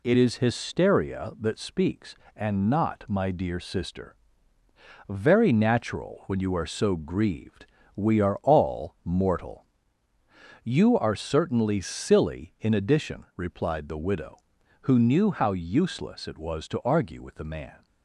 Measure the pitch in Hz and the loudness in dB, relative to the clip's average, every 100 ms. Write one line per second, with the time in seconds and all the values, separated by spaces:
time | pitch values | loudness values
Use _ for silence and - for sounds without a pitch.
0 | 123 123 123 - 123 - - - 190 156 | 4 4 4 4 -2 0 -8 0 4 4
1 | 73 - - - 107 - - - 185 - | 0 -6 -10 -4 -4 -4 -8 -2 -2 -2
2 | - - - - 107 98 101 147 135 - | -18 -20 -20 -6 -2 0 2 2 0 -4
3 | - 98 95 90 90 87 - 98 82 - | -6 -2 -2 -2 -4 -4 -6 -6 -6 -12
4 | - _ _ _ _ _ _ _ - - | -18 _ _ _ _ _ _ _ -20 -20
5 | - 98 110 208 220 113 107 120 - 80 | -10 0 4 4 6 4 4 2 -2 -10
6 | 53 - - 98 92 90 78 - 107 87 | -10 -16 -6 -2 0 -2 -4 -2 -2 -2
7 | 76 90 107 73 - _ - _ _ - | -4 0 0 -2 -12 _ -20 _ _ -4
8 | 104 110 98 101 - 147 78 60 76 _ | 0 4 2 2 4 4 4 -4 -10 _
9 | - 90 95 85 67 53 _ _ _ _ | -4 0 2 0 -6 -16 _ _ _ _
10 | _ _ _ _ - - 113 135 226 240 | _ _ _ _ -20 -12 -2 4 4 4
11 | 107 98 - 139 160 117 107 104 - - | 2 -2 0 0 2 0 2 0 -4 -10
12 | - 208 95 64 - _ 110 107 98 151 | 4 4 4 -4 -14 _ 0 0 2 0
13 | - - - - 87 - 87 80 76 78 | 0 -12 -14 -8 -8 -4 -4 -4 -6 -6
14 | 85 95 57 - _ _ _ _ - 123 | -4 -4 -6 -18 _ _ _ _ 2 4
15 | 117 151 214 - 113 95 85 117 185 - | 4 4 2 0 -2 -2 -2 0 0 -4
16 | 57 - - 78 80 80 - - 120 160 | -14 -12 -14 -10 -8 -8 -6 -6 0 0
17 | 98 64 67 - 78 78 67 - _ _ | -2 -10 -16 -12 -10 -10 -12 -18 _ _